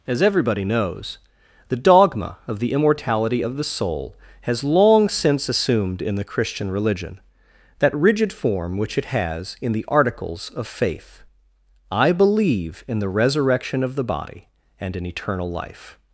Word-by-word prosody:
As 125 -2 -2
everybody 120 - +2
knows, 105 -4 -3 0.5
the 130 - -1
dogma 185 +9 +5
of 110 -4 -6
the 120 +2 -2
immortality 125 -6 +1
of 120 +3 -4
the 150 - -3
soul - - -4 0.3
has 120 +2 -3
long 205 +8 +6
since 145 -7 +1
assumed 105 -7 0
in 105 - -3
the 100 - -4
Christian 105 -3 -4
religion 95 -2 -3 0.6
that 145 0 +3
rigid 210 +6 +3
form 95 - -3
which 105 0 -4
it - - -1
has 85 +3 -4
in 120 -3 -2
the 110 0 -4
articles 120 - 0
of - - -8
faith:" - - -5 0.7
I 130 - +4
believe 180 - +1
in 115 -4 -3
the 100 - -3
resurrection 130 +4 +1
of 130 +1 -5
the 135 - -1
body - - -7 0.3
and 95 -1 -7
in 90 -1 -6
eternal 90 0 -6
life." 85 - -11
120 Hz, 155 wpm, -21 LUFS, 100-150 Hz, 0.7 s, long